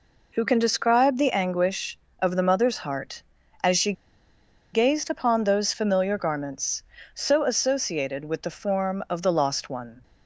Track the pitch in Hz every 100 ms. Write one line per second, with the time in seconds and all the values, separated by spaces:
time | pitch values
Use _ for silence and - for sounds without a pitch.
0 | _ _ _ - 226 233 226 - 233 233
1 | 269 254 285 202 185 175 185 190 - -
2 | _ _ 185 185 185 190 240 - 147 135
3 | - - _ _ _ _ 180 180 - 190
4 | _ _ _ _ _ _ _ 220 247 302
5 | - 311 240 226 202 202 208 - 214 190
6 | 190 202 165 147 143 135 - - _ -
7 | - - - 294 285 220 254 269 - 160
8 | 135 139 151 156 170 - 208 190 190 190
9 | - 175 185 165 139 139 - 127 120 120
10 | _ _